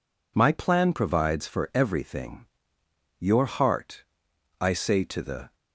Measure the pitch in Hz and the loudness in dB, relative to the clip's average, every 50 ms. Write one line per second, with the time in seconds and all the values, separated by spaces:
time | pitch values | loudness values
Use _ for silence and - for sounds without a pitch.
0 | _ _ _ _ _ _ _ 104 113 143 165 - - - 175 180 180 180 165 - | _ _ _ _ _ _ _ 2 4 4 2 0 0 0 2 4 2 2 2 0
1 | 117 78 82 82 78 78 80 76 - - - - 73 - - 123 139 107 90 76 | 0 0 2 2 2 2 0 -2 -4 -6 -4 -6 -6 -2 0 -2 0 0 0 -4
2 | 65 - - 71 64 58 - - - _ _ _ _ _ _ _ _ _ _ _ | -4 -4 -8 -8 -8 -10 -14 -16 -18 _ _ _ _ _ _ _ _ _ _ _
3 | _ _ _ _ 90 95 107 120 135 120 - - 139 120 - 57 - - - - | _ _ _ _ 0 2 4 4 2 0 0 0 2 2 2 -2 -6 -12 -20 -20
4 | _ _ _ _ _ _ _ _ _ _ _ _ 90 95 92 - - - 104 98 | _ _ _ _ _ _ _ _ _ _ _ _ -2 0 0 0 0 0 0 0
5 | 90 - - - 78 - 65 62 69 - _ _ _ _ | 0 -2 -6 -8 -6 -6 -10 -10 -10 -16 _ _ _ _